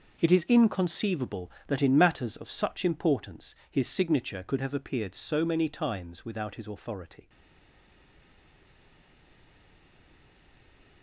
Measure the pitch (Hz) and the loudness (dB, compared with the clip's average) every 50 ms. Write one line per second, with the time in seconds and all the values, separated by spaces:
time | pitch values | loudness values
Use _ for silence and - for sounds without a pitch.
0 | _ - _ _ - 151 180 185 - - 240 240 233 214 - - 185 175 - - | _ -20 _ _ 4 4 4 4 6 6 6 6 6 6 4 2 0 0 0 -2
1 | - 202 185 143 131 98 - 95 90 - - - - - 143 131 143 131 131 147 | -2 -2 0 -2 -2 -4 -4 -8 -8 -10 -14 -20 -4 -4 0 2 4 6 6 6
2 | 180 175 - - 135 113 - - - - - - - - - - - 175 165 - | 6 4 2 -2 -8 -8 -8 -10 -12 -10 -4 -4 -4 -4 -4 -2 -2 -2 -2 0
3 | - 165 143 113 - 104 85 - - - - _ - _ _ 139 123 - - - | 2 0 0 0 -2 -12 -16 -14 -14 -16 -18 _ -20 _ _ -2 -2 0 0 -2
4 | 180 156 160 131 - - 107 95 92 - 139 131 135 131 139 135 - - - 120 | 2 2 2 0 0 -4 -8 -8 -4 -4 -2 -2 -2 -4 -4 -6 -6 -4 -4 -4
5 | 107 92 - - - - 147 151 165 165 165 160 160 151 - - 160 131 107 95 | -4 -4 -8 -12 -6 -2 0 0 0 0 0 0 -2 -2 -2 -4 -4 -4 -4 -4
6 | 90 87 85 - - 117 107 110 107 104 - - 101 104 104 - - - 110 95 | -8 -10 -14 -12 -12 -10 -6 -6 -6 -6 -8 -10 -10 -10 -10 -10 -8 -8 -8 -8
7 | 85 - - - - _ _ _ _ _ _ _ _ _ _ - _ _ _ _ | -10 -14 -18 -20 -20 _ _ _ _ _ _ _ _ _ _ -20 _ _ _ _
8 | - _ _ - - _ _ - _ - - _ _ _ - - _ - - - | -20 _ _ -20 -20 _ _ -20 _ -20 -20 _ _ _ -20 -20 _ -20 -20 -20
9 | _ _ _ _ - _ - - - - _ - _ _ - _ _ _ _ - | _ _ _ _ -20 _ -20 -20 -20 -20 _ -20 _ _ -20 _ _ _ _ -20
10 | - - - - - - _ _ _ - - - - - - _ - - - - | -20 -20 -20 -20 -20 -20 _ _ _ -20 -20 -20 -20 -20 -20 _ -20 -20 -20 -20